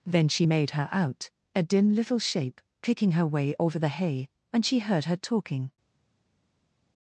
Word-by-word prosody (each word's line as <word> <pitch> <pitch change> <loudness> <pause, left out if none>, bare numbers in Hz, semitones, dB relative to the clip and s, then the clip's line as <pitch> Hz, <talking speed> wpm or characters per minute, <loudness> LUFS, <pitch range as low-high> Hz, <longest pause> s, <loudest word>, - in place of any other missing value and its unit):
Then 175 -3 +4
she 160 +4 +3
made 155 -4 +3
her 145 -1 -2
out, 175 -10 -2 0.3
a 190 - +3
dim 200 +5 +4
little 230 +2 +1
shape, 160 - -2 0.2
kicking 225 -5 +2
her 170 +1 +3
way 150 -1 -1
over 170 0 0
the 160 - +1
hay, 140 -4 -3 0.2
and 230 -2 +2
she 255 +2 +3
heard 205 -10 0
her 175 +2 0
talking. 170 - -3
170 Hz, 170 wpm, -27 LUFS, 150-205 Hz, 0.3 s, Then